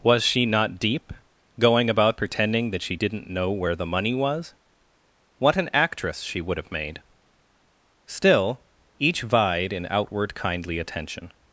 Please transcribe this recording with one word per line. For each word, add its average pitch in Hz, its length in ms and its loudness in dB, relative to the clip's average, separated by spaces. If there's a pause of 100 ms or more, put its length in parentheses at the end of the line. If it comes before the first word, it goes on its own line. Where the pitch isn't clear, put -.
Was 120 200 6
she 123 220 2
not 107 340 0
deep, 110 340 -4 (460)
going 117 300 6
about 107 280 4
pretending 110 540 -2
that - 100 -6
she - 140 -6
didn't 101 360 -4
know 92 220 -2
where 90 240 0
the 87 100 -4
money 95 280 -2
was? 143 420 -4 (840)
What 151 180 4
an 180 160 -2
actress 139 480 0
she - 200 -4
would 85 160 -2
have 80 140 -8
made! 78 300 -8 (1040)
Still, 123 540 2 (360)
each 156 260 -2
vied 98 500 2
in 87 160 -6
outward 104 460 -2
kindly 87 440 -4
attention. 82 520 -10 (220)